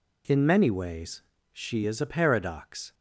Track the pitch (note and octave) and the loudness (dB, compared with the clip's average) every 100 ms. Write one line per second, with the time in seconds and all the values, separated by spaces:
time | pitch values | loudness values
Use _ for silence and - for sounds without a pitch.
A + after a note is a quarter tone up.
0 | _ _ - C#3 C#3+ G3 D#3+ F#2 F2+ E2 | _ _ 0 2 4 4 4 2 -4 -8
1 | E2 - _ _ _ - - A2+ G#2 G#2+ | -10 -14 _ _ _ -14 -6 -2 -2 -4
2 | D3 D#3+ E3 A2+ F2+ - - - - _ | -4 0 2 2 0 -8 -12 -14 -14 _